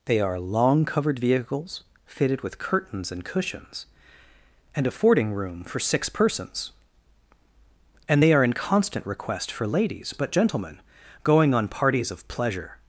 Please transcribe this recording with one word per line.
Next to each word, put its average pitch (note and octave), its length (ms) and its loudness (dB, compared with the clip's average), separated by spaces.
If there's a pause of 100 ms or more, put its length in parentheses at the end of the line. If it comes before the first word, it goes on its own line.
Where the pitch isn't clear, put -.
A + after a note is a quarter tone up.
They A2+ 140 2
are F#2 200 0
long A#2+ 460 2
covered C#3+ 340 -2
vehicles, B2+ 680 -2 (220)
fitted C3+ 360 -2
with - 160 -8
curtains - 540 -4
and F2+ 120 -10
cushions, - 600 -8 (880)
and C#3+ 100 -2
affording B2 480 2
room F#2 300 -6
for - 160 -8
six - 300 -2
persons; - 640 -4 (1400)
and D3 160 6
they D#3+ 120 8
are C#3 120 6
in A#2+ 80 2
constant - 540 -2
request G2+ 440 -6
for - 160 -4
ladies A2 460 -2
but C#3 200 -6
gentlemen A2 480 0 (420)
going D3+ 320 6
on G#2+ 140 2
parties C3 420 0
of - 180 -12
pleasure. G2+ 500 -4 (100)